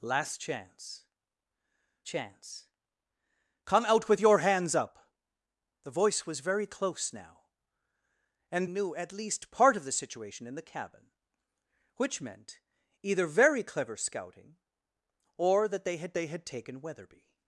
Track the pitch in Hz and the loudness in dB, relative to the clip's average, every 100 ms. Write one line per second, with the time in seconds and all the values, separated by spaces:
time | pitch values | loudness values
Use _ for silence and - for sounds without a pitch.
0 | 113 135 151 - - 127 95 _ - - | 0 -2 -2 -8 -8 -8 -10 _ -18 -18
1 | _ _ _ _ _ _ _ _ _ _ | _ _ _ _ _ _ _ _ _ _
2 | - 160 107 98 - - _ _ _ _ | -8 -8 -8 _ -20 -20 _ _ _ _
3 | _ _ _ _ _ _ - 202 226 226 | _ _ _ _ _ _ 4 6 8 4
4 | 220 208 214 202 175 190 175 156 110 _ | 6 6 8 8 6 2 2 0 0 _
5 | _ _ _ _ _ _ _ _ 143 135 | _ _ _ _ _ _ _ _ -8 2
6 | 208 - - 143 151 202 208 - 190 156 | 2 0 -6 -6 -4 -2 -4 -4 -4 -4
7 | - 110 165 - _ _ _ _ _ _ | -10 -10 -18 -20 _ _ _ _ _ _
8 | _ _ _ _ _ 175 180 190 190 151 | _ _ _ _ _ -4 -4 -4 -6 -6
9 | 175 196 220 - - - 254 214 135 - | -10 -10 -8 -8 -10 6 6 6 -6 -8
10 | 135 117 104 - 117 143 - 156 95 - | -8 -12 -14 -12 -12 -12 -12 -12 -12 -14
11 | 107 _ _ _ _ _ _ _ _ - | _ _ _ _ _ _ _ _ _ -6
12 | 262 - 123 98 110 - _ _ _ _ | -4 -4 -12 -14 -20 -20 _ _ _ _
13 | 196 185 170 156 285 277 - 156 120 107 | -4 -2 0 4 4 4 -4 -6 -6 -6
14 | - 113 92 95 101 165 _ _ _ _ | -8 -8 -12 -20 -20 _ _ _ _ _
15 | _ _ _ - 180 196 214 190 185 170 | _ _ _ -2 2 4 2 -2 -4 -6
16 | 175 175 160 165 - 123 113 127 156 135 | -6 -6 -6 -8 -10 -12 -12 -14 -14 -14
17 | 92 - _ _ | -18 -20 _ _